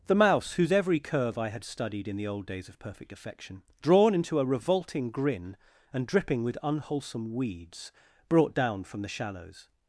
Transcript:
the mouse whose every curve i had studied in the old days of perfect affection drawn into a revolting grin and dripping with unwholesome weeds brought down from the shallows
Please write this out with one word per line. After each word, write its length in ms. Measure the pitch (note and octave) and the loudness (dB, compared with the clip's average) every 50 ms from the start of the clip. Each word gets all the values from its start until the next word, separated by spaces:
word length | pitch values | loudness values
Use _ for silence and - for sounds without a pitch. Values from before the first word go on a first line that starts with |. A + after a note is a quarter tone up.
| _ | _
the 80 | - F#3+ | 2 4
mouse 380 | G3+ G#3+ G3+ E3+ B2+ - - - | 6 6 6 6 4 0 -2 2
whose 180 | - F3 D3+ | 2 2 4
every 280 | F#3 G3+ F3+ F#3 F3 D3 | 4 2 4 2 0 0
curve 380 | - - - C#3+ B2 A#2 G#2+ | 0 -2 -2 0 0 0 -2
i 120 | A#2 A2+ G#2+ | -4 -6 -6
had 140 | G#2 A#2 - | -6 -10 -12
studied 440 | - - - A#2+ G#2+ G#2 G2+ G2 | -12 -8 -6 -6 -4 -4 -6 -6
in 100 | G#2+ G2 | -6 -6
the 100 | G2+ G#2 | -4 -4
old 200 | G#2 G2+ G2+ F#2+ | -4 -6 -6 -8
days 200 | - F#2+ F#2+ F2+ | -8 -10 -10 -10
of 120 | - - _ | -14 -18 _
perfect 340 | - G#2+ F#2+ - - - G2+ | -14 -14 -12 -14 -16 -16 -16
affection 480 | - - A2+ - _ - - F#2+ F#2+ _ _ _ _ | -14 -14 -14 -14 _ -16 -16 -16 -18 _ _ _ _
drawn 340 | - C#3+ F3+ G3 G#3 A3+ G3+ | 4 6 8 8 8 6 6
into 240 | E3+ E3 - D#3+ D3 | 2 0 2 0 0
a 60 | C3+ | 2
revolting 680 | B2+ C3+ A#2+ - E3+ F#3 F#3+ E3+ - - D3+ B2+ A#2 | 2 0 0 2 0 0 0 0 -4 -6 -6 -6 -4
grin 440 | A2+ C3+ C3+ C#3+ B2 F2+ F2 F#2 G2+ _ _ _ _ _ _ _ - | -4 -2 0 0 -2 -2 -8 -12 -14 _ _ _ _ _ _ _ -6
and 140 | C3 B2+ | -6 -4
dripping 360 | - - G3 - - D3 A#2+ A#2 | 2 0 0 2 2 -2 0 0
with 140 | A#2+ A#2+ - - | -2 -4 -4 -4
unwholesome 720 | D3 D3+ D#3 C#3 - D3+ C#3+ - - - A#2 A2+ A2 A2+ | -2 -2 -4 -4 -4 -6 -6 -6 -6 -8 -6 -6 -4 -4
weeds 580 | B2 C3 A2+ F2+ E2+ E2+ E2 - - - - _ _ _ _ _ _ _ | -4 -4 -4 -4 -8 -14 -16 -16 -18 -18 -18 _ _ _ _ _ _ _
brought 280 | _ E3 E3 D3 - - | _ 4 4 4 4 2
down 320 | C#3 C3 A#2 G#2+ F#2+ F#2 | 0 0 0 -2 -4 -8
from 160 | - - G#2 | -8 -8 -8
the 80 | G2+ G2+ | -8 -8
shallows 600 | - - A#2+ G#2 G2 F2+ E2+ F2 F#2 - - _ _ _ _ | -6 -6 -8 -8 -8 -10 -14 -16 -18 -20 -20 _ _ _ _